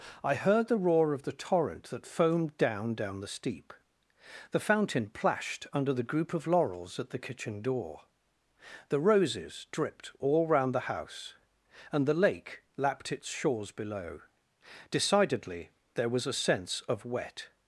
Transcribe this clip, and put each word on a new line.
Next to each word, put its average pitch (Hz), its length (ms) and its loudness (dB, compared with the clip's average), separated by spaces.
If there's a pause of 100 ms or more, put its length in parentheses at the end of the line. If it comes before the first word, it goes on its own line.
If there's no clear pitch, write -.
(240)
I 139 120 2
heard 220 320 4
the 226 120 2
roar 165 340 6
of 131 100 -4
the 147 80 -4
torrent - 580 0
that - 160 -8
foamed 165 520 2
down 113 380 2
down 98 240 -4
the 98 140 -8
steep; - 380 -6 (800)
the - 160 -2
fountain 196 460 2
plashed - 640 -2
under 139 200 0
the 123 160 -2
group 160 240 -2
of 160 140 -4
laurels 101 520 0
at 120 120 -8
the - 80 -6
kitchen 110 420 -8
door; 104 440 -4 (840)
the 143 100 0
roses 151 680 2
dripped - 480 -6
all 156 300 2
round 135 260 4
the 123 160 -2
house; - 460 -8 (560)
and 143 160 2
the 151 60 2
lake 156 500 0 (140)
lapped 135 340 -2
its - 160 -8
shores 110 460 -2
below. 95 480 -8 (680)
Decidedly 135 840 2 (240)
there 117 140 0
was 120 180 0
a 123 120 -4
sense 104 440 0
of 117 220 -4
wet. - 440 -8 (180)